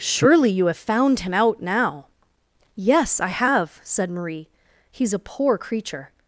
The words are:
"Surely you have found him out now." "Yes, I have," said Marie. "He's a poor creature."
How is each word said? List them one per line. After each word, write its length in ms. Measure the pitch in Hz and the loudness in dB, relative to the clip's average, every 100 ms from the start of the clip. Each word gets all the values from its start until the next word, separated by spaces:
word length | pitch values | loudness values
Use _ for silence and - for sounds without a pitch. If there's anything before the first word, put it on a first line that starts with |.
"Surely 460 | - - 247 330 247 | -4 2 4 6 4
you 160 | 185 | 2
have 140 | 175 165 | 0 0
found 400 | - 277 269 262 | -2 2 2 0
him 140 | 180 | 0
out 280 | 185 226 - | 2 2 0
now." 460 | 180 214 220 147 - _ _ _ _ _ _ | -4 -2 -2 -4 -20 _ _ _ _ _ _
"Yes, 460 | - 190 311 254 - | -4 2 2 2 -2
I 80 | 185 | -2
have," 540 | 185 254 269 160 - | 0 0 2 -2 -10
said 260 | - - 185 | -8 -4 -4
Marie. 400 | 175 170 160 160 _ _ _ _ | -4 -8 -10 -14 _ _ _ _
"He's 240 | - 240 | -4 -4
a 60 | 196 | -4
poor 380 | - - 277 202 | -8 -2 0 0
creature." 540 | - 226 - 143 135 _ | -2 -8 -8 -14 -16 _